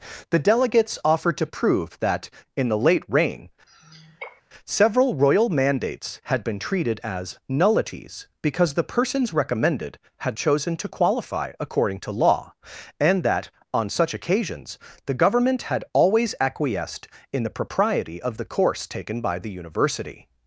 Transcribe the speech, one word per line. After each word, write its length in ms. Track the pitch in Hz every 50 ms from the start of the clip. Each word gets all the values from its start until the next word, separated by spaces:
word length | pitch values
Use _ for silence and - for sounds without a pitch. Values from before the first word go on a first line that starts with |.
| - - - - - _
The 80 | - 165
delegates 580 | 135 196 220 240 262 240 - 233 220 - - - -
offered 320 | 156 160 156 - 180 156
to 80 | - 160
prove 540 | - - - - 220 139 98 85 82 - _
that, 320 | - 101 90 92 - - - - - _ _
in 120 | - 127 120
the 80 | 113
late 260 | 107 117 156 185 - -
reign, 440 | - 107 147 170 120 71 57 - - _ _ _ _ _ - - - - - - - _ _ - - - _ _ _ - - _
several 520 | - - - 202 226 202 247 262 269 190
royal 340 | 131 139 139 156 196 226 233
mandates 720 | 175 139 135 139 139 123 101 85 67 - - - - - _
had 180 | - 139 120
been 160 | 101 120 104 101
treated 400 | - - 190 190 151 120 113 - -
as 340 | 110 95 90 92 92 - _ _
nullities 800 | - 135 139 175 214 220 165 110 - - 71 50 - - - - _ _ _
because 320 | - 151 139 - 175 160
the 160 | 143 175 156 -
persons 460 | - 233 262 - - 269 254 214 160
recommended 640 | 156 127 - 120 110 127 170 156 101 80 71 - - _ _ _ _
had 180 | - 135 113
chosen 400 | - - 156 143 151 - 170 165
to 100 | - -
qualify 640 | 175 - - 180 185 226 262 - - - - - 67 69 _
according 400 | 147 - - 143 120 101 95 90
to 100 | - 110
law, 420 | 101 107 151 170 104 76 - - _ _ _ - - - - - _ _
and 240 | 147 165 196 190 131
that, 260 | 117 92 92 - - _ _ _ _ -
on 140 | 117 110 101
such 260 | - - 165 - -
occasions, 640 | 104 - - 185 233 208 135 87 71 62 - - _ - - - - _
the 80 | - 131
government 480 | 120 165 196 208 240 247 254 262 247
had 220 | - - - 117 - _
always 400 | _ 135 160 190 208 226 240 220 - -
acquiesced 680 | 135 135 - - 151 135 101 87 78 - - - - _ - - _ _
in 100 | - 131
the 80 | 117 107
propriety 720 | - - 110 - - - 202 226 202 123 92 82 82 85
of 140 | - 127 113
the 80 | 110 117
course 420 | - - - 190 135 - - -
taken 340 | - - 110 90 - 110 117
by 200 | 117 120 - 92
the 100 | 95 110
University. 800 | 95 90 85 85 80 104 131 151 - - - - - - - _ _ _ _